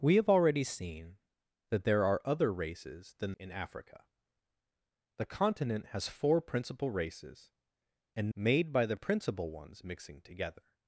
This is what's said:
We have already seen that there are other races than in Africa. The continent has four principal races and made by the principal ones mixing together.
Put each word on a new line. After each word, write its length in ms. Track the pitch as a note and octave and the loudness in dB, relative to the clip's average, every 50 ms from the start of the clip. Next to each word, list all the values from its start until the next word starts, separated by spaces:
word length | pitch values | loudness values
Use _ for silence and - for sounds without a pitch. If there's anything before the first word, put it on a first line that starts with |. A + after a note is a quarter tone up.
We 140 | C3+ D3 F3+ | 6 6 6
have 140 | G#3+ G#3+ - | 6 6 6
already 340 | G3 F#3 F3 D#3+ C#3+ D3 C3 | 6 8 6 6 4 2 -2
seen 540 | - - - F#2 F2 D#2+ D#2+ E2 E2 F#2 _ _ _ _ _ _ _ _ _ _ _ | -2 -4 -8 -8 -8 -8 -10 -12 -16 -18 _ _ _ _ _ _ _ _ _ _ _
that 160 | A2+ G2+ - | -2 0 4
there 220 | A#2 G#2 G#2 G2 | 4 4 6 6
are 160 | F#2+ G2 - - | 4 2 2 0
other 300 | C3+ D3 D#3+ E3 A#2 F#2+ | -2 0 2 2 0 0
races 640 | F2 E2+ D#2+ D#2 - - C2 B1+ E2+ F#2 - _ _ | -2 -4 -4 -6 -10 -12 -14 -14 -14 -16 -18 _ _
than 160 | G#2+ G2 F#2+ | -6 -6 -6
in 160 | - F#2+ F#2 | -8 -10 -12
Africa. 540 | - G2 F2 - - - - _ - - _ _ _ _ _ _ _ _ _ _ _ _ _ _ _ _ _ _ _ _ _ _ _ | -8 -8 -8 -8 -8 -14 -14 _ -20 -20 _ _ _ _ _ _ _ _ _ _ _ _ _ _ _ _ _ _ _ _ _ _ _
The 100 | - A2 | -8 -8
continent 640 | _ - - G3 G#3+ G#3 - C#3+ A#2+ A2 G#2+ G#2 | _ -2 0 0 0 0 -2 -2 -2 -2 -4 -6
has 220 | - - G2+ - - | -6 -8 -6 -6 -8
four 320 | - - - C#3+ D#3+ E3+ | -6 -2 2 2 2 2
principal 500 | D#3+ - - B2 A#2+ - C3 - C#3 C3+ | 2 -2 -4 -4 -4 -4 -8 -6 -4 -2
races 640 | G#2 F#2 E2 D#2+ - - - C#2 C2+ - - _ _ _ _ _ _ _ _ _ _ _ _ _ _ | 0 -2 -2 -2 -6 -12 -16 -18 -18 -20 -20 _ _ _ _ _ _ _ _ _ _ _ _ _ _
and 180 | A2+ G#2+ G#2+ - | -4 -4 -4 -4
made 380 | G2+ G2+ A2+ B2+ D#3 F3 D#3+ C#3 | 0 2 2 4 4 2 2 2
by 120 | B2+ A#2 | 0 2
the 100 | G#2+ G#2+ | 2 -2
principal 540 | - - - G#3 G#3+ - - G2+ F2+ E2+ E2 | -4 0 -2 -2 0 0 -4 -4 -4 -6 -6
ones 340 | D#2+ D2+ D2 - - - - | -6 -10 -14 -16 -18 -14 -10
mixing 360 | F2+ F2 - - - E2+ E2+ | -10 -10 -10 -12 -18 -18 -18
together. 540 | _ - E2+ F2+ F#2 E2 - - _ _ _ _ _ | _ -18 -8 -6 -6 -6 -6 -12 _ _ _ _ _